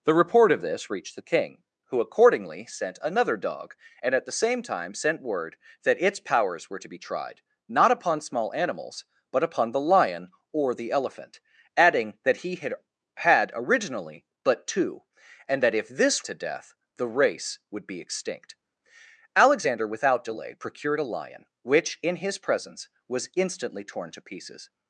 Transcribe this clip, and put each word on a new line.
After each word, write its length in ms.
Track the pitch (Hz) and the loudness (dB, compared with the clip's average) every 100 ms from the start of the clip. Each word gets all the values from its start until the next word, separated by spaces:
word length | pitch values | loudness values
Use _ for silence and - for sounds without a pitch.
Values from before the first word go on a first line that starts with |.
The 100 | - | 4
report 360 | 160 170 233 220 | 4 6 6 6
of 100 | 120 | 4
this 280 | 82 80 - | 0 -6 -6
reached 260 | 98 - | -8 -8
the 60 | - | -16
king, 400 | - 165 82 67 _ _ | -2 -2 -2 -10 _ _
who 160 | _ 123 | _ -2
accordingly 640 | 110 - 240 139 87 80 | -2 6 6 6 -6 -12
sent 320 | 117 - 95 - | -14 -8 -8 -6
another 340 | 151 208 208 107 | -4 -2 -2 -2
dog, 380 | 90 71 - - - _ | -4 -6 -12 -18 -20 _
and 140 | 127 | -2
at 100 | 131 | -2
the 60 | - | -4
same 320 | - 226 247 | -2 -2 -2
time 320 | - 95 87 | -6 -8 -8
sent 260 | 101 151 160 | -4 -4 -4
word 360 | 127 95 80 - _ _ | -4 -6 -6 -14 _ _
that 180 | 135 120 | 0 2
its 200 | 180 196 | 0 -2
powers 500 | - 131 98 85 - | 0 2 2 -2 -10
were 80 | 95 | -12
to 100 | - | -12
be 100 | 87 | -16
tried, 420 | - 85 65 - _ _ - | -8 -8 -8 -14 _ _ -4
not 240 | 123 208 | 2 4
upon 300 | 240 180 151 | 4 0 -4
small 320 | - 123 110 | -4 -4 -4
animals, 500 | 139 170 90 60 - - _ _ | -2 -4 -4 -10 -14 -18 _ _
but 100 | 135 | 0
upon 300 | 160 - 117 | 0 0 0
the 80 | 131 | 0
lion 500 | 147 190 117 87 92 _ _ | 4 6 4 -2 -12 _ _
or 200 | 151 135 | -2 -2
the 200 | 117 117 | -2 -2
elephant; 480 | 139 123 - - - _ _ _ - | -2 -2 -8 -18 -20 _ _ _ 4
adding 400 | 175 147 107 - | 6 4 -2 -2
that 140 | 135 120 | 0 0
he 180 | 180 | -4
had 200 | 180 135 - _ _ _ - | -6 -8 -10 _ _ _ 0
had 340 | 170 135 104 | 4 4 4
originally 680 | - 127 247 196 117 78 78 _ _ | -4 0 0 0 -8 -10 -16 _ _
but 240 | - 120 - | 0 0 -2
two, 340 | 196 123 - _ _ - - - | -2 -2 -4 _ _ -20 -20 -6
and 120 | 135 | 2
that 140 | 120 | 2
if 140 | 110 - | 2 -4
this 340 | 131 277 262 | 0 2 2
to 100 | - | -6
death, 400 | 90 82 71 - _ _ - | -8 -8 -8 -14 _ _ -8
the 100 | 123 | -4
race 540 | 117 131 85 - - _ | 2 0 0 -12 -14 _
would 160 | 104 - | -14 -10
be 140 | 90 | -12
extinct. 560 | - - - 90 - - _ _ _ - - _ _ 190 | -10 -10 -8 -10 -14 -20 _ _ _ -20 -20 _ _ 6
Alexander, 500 | 254 277 156 113 107 | 6 6 0 0 -2
without 380 | 110 139 123 | 2 2 2
delay, 320 | - 107 62 - | -2 -10 -10 -10
procured 420 | - - 147 147 | -12 -6 -4 -2
a 120 | 135 | -2
lion, 360 | 87 65 - _ _ | -6 -10 -16 _ _
which 380 | 123 147 170 - | 2 2 2 -6
in 140 | 160 175 | -4 -4
his 200 | 196 - | -6 -6
presence 520 | - 113 - 71 - _ _ | -2 -2 -2 -16 -20 _ _
was 240 | 123 - - | -6 -4 -2
instantly 480 | 185 - 120 104 | -2 -2 -8 -8
torn 260 | 101 107 85 | -10 -10 -10
to 100 | - | -14
pieces. 500 | - 90 - 62 - _ | -16 -16 -14 -18 -20 _